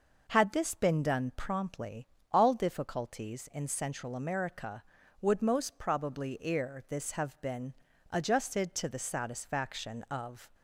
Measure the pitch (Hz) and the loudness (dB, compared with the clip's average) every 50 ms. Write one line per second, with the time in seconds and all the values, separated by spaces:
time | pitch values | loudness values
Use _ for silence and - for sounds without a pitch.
0 | _ _ _ _ _ - - 220 214 202 - 302 330 - - _ - 180 160 156 | _ _ _ _ _ 4 6 6 6 6 4 0 0 0 0 _ 4 4 4 6
1 | 143 147 135 127 127 127 - - - - 190 190 196 180 - - 120 104 104 113 | 4 4 2 2 0 -2 -4 -4 -4 -2 -2 -2 -2 -4 -6 -8 -8 -8 -8 -12
2 | 120 _ _ _ _ _ - 185 220 254 262 220 196 175 - - 143 - - 131 | -14 _ _ _ _ _ 6 8 8 8 6 4 2 0 0 -2 -6 -4 -2 -4
3 | 120 - - - 113 107 113 127 - - - 147 143 139 - - 147 139 139 - | -4 -4 -6 -8 -6 -6 -6 -8 -10 -8 -6 -6 -4 -4 -2 -2 -2 -4 -4 -6
4 | - 123 123 127 135 165 185 190 185 175 - - - 110 104 107 - - _ - | -6 -6 -6 -4 -4 -2 -2 -2 -2 -4 -4 -8 -8 -8 -8 -10 -14 -20 _ -20
5 | - - _ - - 196 208 202 220 220 233 285 - - _ _ - 190 156 147 | -20 -20 _ 0 2 2 4 4 4 4 4 2 0 -4 _ _ 0 0 0 2
6 | 147 143 127 139 139 135 127 - - 160 170 156 127 131 139 135 - - 147 147 | 0 -4 -4 -4 -4 -4 -4 -4 -2 0 0 0 0 -2 -6 -12 -8 -4 -4 -4
7 | - - - - 151 139 - _ - 131 127 123 123 131 131 - - _ _ _ | -4 -4 -2 -2 -2 -2 -4 _ -6 -4 -4 -4 -6 -8 -8 -12 -20 _ _ _
8 | _ - - 170 156 - 226 269 - - - 202 190 175 - - - 147 120 127 | _ -4 -4 -2 2 4 2 2 2 0 -2 -2 -2 0 -2 -4 -4 -4 -4 -6
9 | - - - 139 120 117 120 - - - - 139 135 - - - - 113 113 117 | -6 -4 -4 -2 -4 -4 -6 -10 -6 -2 -2 -2 -2 -2 -6 -10 -8 -8 -8 -10
10 | - - 143 127 120 123 123 120 - - - _ | -6 -6 -6 -6 -6 -8 -12 -16 -20 -20 -20 _